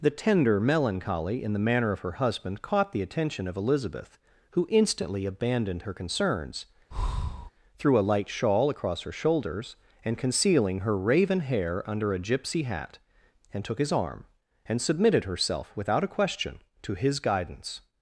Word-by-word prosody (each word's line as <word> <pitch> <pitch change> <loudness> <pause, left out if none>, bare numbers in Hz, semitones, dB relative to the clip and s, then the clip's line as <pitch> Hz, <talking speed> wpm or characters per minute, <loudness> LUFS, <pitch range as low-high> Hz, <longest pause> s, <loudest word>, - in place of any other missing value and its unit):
The 150 - +5
tender 145 - +4
melancholy 110 - 0
in 105 -1 -2
the 100 - -1
manner 115 +1 +3
of 95 - -3
her 90 -1 -6
husband 95 +3 -2
caught 200 -1 +1
the 100 - -2
attention 150 - -3
of 90 - -7
Elizabeth, 115 +3 -2 0.3
who 175 - +1
instantly 200 - +2
abandoned 100 -3 -2
her 95 - -7
concerns, 90 -2 -2 1.1
threw - - +5
a 100 - +2
light 100 -2 +2
shawl - - +2
across - - -4
her - - -9
shoulders, 155 -2 -1 0.3
and, 115 +1 -2
concealing 125 - +3
her 105 +1 0
raven 180 - +4
hair 95 - -2
under 105 -1 -1
a 95 - -1
gypsy 130 - -1
hat, 85 - -7 0.6
and 100 - -5
took 115 +1 -5
his 145 0 0
arm, - - -2 0.4
and 115 +2 -2
submitted 170 - +4
herself, 90 -2 -1
without - - +1
a - - -1
question, - - -1 0.2
to - - -5
his 140 +1 +1
guidance. 95 -9 -3
115 Hz, 160 wpm, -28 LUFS, 95-145 Hz, 1.1 s, The